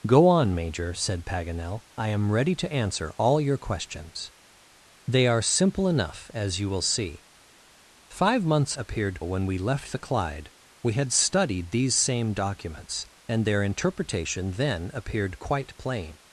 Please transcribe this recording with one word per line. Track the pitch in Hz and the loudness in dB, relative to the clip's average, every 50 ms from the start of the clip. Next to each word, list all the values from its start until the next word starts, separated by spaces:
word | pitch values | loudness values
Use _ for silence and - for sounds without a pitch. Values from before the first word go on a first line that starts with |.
| - | 4
"Go | 107 123 143 170 | 6 8 8 8
on, | 180 175 170 139 101 90 | 8 8 6 4 4 2
Major," | 85 82 82 78 - 85 87 87 | 0 -2 -4 -4 -4 -4 -4 -4
said | - - - 95 87 82 | -4 -2 -2 -2 -4 -4
Paganel; | - 92 90 85 85 85 85 82 85 98 113 - _ - | -4 -4 -4 -4 -4 -6 -6 -6 -6 -8 -8 -10 _ -8
"I | - 113 | -4 -2
am | 107 107 104 104 104 | 0 0 2 2 2
ready | 104 113 139 175 185 | 2 2 2 2 0
to | - - - 151 | 0 -2 -2 0
answer | 135 113 95 - - 80 76 - - | 0 0 0 -2 -4 -6 -6 -2 2
all | 110 120 143 156 | 4 4 4 4
your | 147 139 139 127 | 2 0 0 -2
questions." | - - 107 85 - - - - 80 80 - - - - - - - - - - - - - - - - - - - | -2 -4 -4 -4 -4 -8 -10 -14 -14 -12 -12 -12 -14 -14 -16 -20 -20 -20 -20 -20 -20 -20 -20 -20 -20 -20 -20 -10 -4
"They | - 117 127 127 | 2 4 4 6
are | 123 117 113 107 | 6 4 2 2
simple | - - - 185 196 - - 190 | 2 2 4 4 2 4 2 2
enough, | 185 170 135 92 82 - - - - - | 2 2 2 0 -2 -6 -14 -18 -10 -6
as | 117 104 101 87 92 | -4 -2 -2 -2 -2
you | 101 98 | -2 -2
will | 98 92 | -2 -2
see. | - - - - 107 82 73 - - - - - - - - - - - - - - - - - - - | 0 0 0 -2 -2 -6 -8 -12 -18 -20 -20 -20 -20 -20 -20 -20 -20 -20 -20 -20 -20 -20 -20 -20 -20 -20
Five | - - 180 202 247 254 185 | -2 2 4 4 4 4 4
months | 156 156 151 143 - - | 4 4 4 4 2 0
appeared, | 135 117 - - 113 104 98 92 - 85 | -4 -4 -4 -2 -2 0 -2 -2 -4 -4
when | 87 92 95 95 | -2 -2 0 0
we | 95 95 92 | 0 0 -2
left | 92 113 139 139 - - - | 0 -2 -2 -2 -4 -6 -8
the | 143 | -8
Clyde, | - - 139 110 90 78 76 76 76 - - - - - - - - | -4 -2 -2 -2 -2 -2 -6 -10 -14 -16 -20 -20 -20 -20 -16 -2 -2
we | 120 104 | 0 0
had | 135 143 127 - | 0 0 0 0
studied | - - - - 190 196 147 98 90 87 87 | 0 0 2 2 2 2 2 0 -4 -4 -2
these | - 117 131 131 120 | 0 0 0 2 2
same | - - - 127 120 117 110 101 | 0 0 0 0 0 0 -2 -2
documents, | 104 98 98 98 - - 87 85 - - - - - - - - - - - | -2 -2 -2 -4 -6 -10 -12 -10 -12 -12 -10 -10 -10 -10 -12 -18 -16 -6 -2
and | 117 113 107 | 0 0 2
their | 107 104 101 101 | 2 2 2 2
interpretation | 101 98 - - 185 - - 190 - - 92 80 - - 95 90 95 | 0 -2 0 -2 -2 -2 -2 -6 -4 -4 -4 -4 -4 -6 -4 -4 -4
then | 90 98 139 147 104 82 85 104 - | -2 -2 -2 -2 -2 -4 -6 -8 -8
appeared | 127 - - - 110 98 95 90 - | -8 -8 -4 -4 -2 -2 -4 -6 -10
quite | - - 147 139 135 - - | -4 -2 -2 -2 -2 -8 -14
plain. | - - 131 127 110 85 78 76 - - - | -10 -8 -6 -6 -6 -8 -10 -14 -18 -20 -20